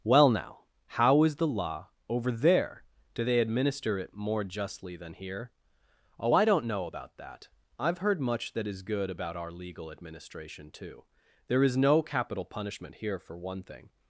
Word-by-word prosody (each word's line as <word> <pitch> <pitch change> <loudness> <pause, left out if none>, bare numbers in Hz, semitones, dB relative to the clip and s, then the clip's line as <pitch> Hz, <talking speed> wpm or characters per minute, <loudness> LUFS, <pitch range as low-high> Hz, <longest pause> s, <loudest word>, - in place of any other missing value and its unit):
Well 135 +4 +8
now, 110 - -4 0.3
how 130 +5 +6
is 155 -2 +3
the 165 - +1
law 150 - -3 0.2
over 120 +1 0
there, 155 +11 +3 0.3
do 115 - -2
they 120 0 +3
administer 120 -1 0
it 95 - -9
more 105 +1 -2
justly 95 -2 -7
than 85 -1 -13
here?" 95 +6 -9 0.7
"Oh, 115 +1 +2
I 210 - +7
don't 200 - +4
know 100 -6 -3
about - - -11
that! - - -15 0.3
I've 170 +8 0
heard 200 -2 +1
much 120 -3 -2
that 110 -2 -4
is 95 -2 -6
good 100 -1 -3
about 85 -2 -6
our 85 0 -7
legal 85 -2 -11
administration, 80 -2 -13
too. - - -14 0.4
There 130 +2 +4
is 130 -1 +3
no 145 +4 +6
capital 120 -10 -3
punishment 105 +3 -9
here 105 -3 -4
for 85 0 -14
one 95 +1 -8
thing." 65 -10 -17
110 Hz, 180 wpm, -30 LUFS, 95-130 Hz, 0.7 s, Well